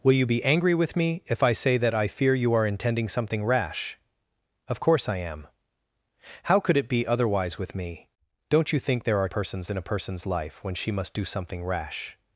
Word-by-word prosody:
"Will 135 -1 +7
you 130 -1 +4
be 120 0 0
angry 175 +6 +4
with 170 -2 +1
me 165 +1 0
if 115 - -1
I 120 - +6
say 125 +2 +3
that 120 -2 +1
I 105 -2 +1
fear 130 +5 +2
you 120 -2 +2
are 110 -1 +4
intending 115 +2 -1
something 110 -1 -2
rash?" 115 -6 -1 0.7
"Of - - -4
course 160 -3 +4
I 100 - -1
am. 80 -4 -8 1.0
How 195 +3 +5
could 185 - +2
it 140 - +1
be 120 -1 0
otherwise 100 -8 0
with 95 - -8
me? 85 -3 -9 0.4
Don't 155 +1 +3
you 150 - +3
think 125 -2 -2
there 105 -4 +2
are 95 - +1
person's 95 -1 -4
in 100 - -2
a - - -5
person's 95 -1 -4
life 85 -5 -5
when 95 -2 -5
she 110 +5 -3
must 95 -2 -3
do 105 - -3
something 90 -1 -5
rash. 90 0 -5
110 Hz, 215 wpm, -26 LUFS, 95-130 Hz, 1.0 s, Will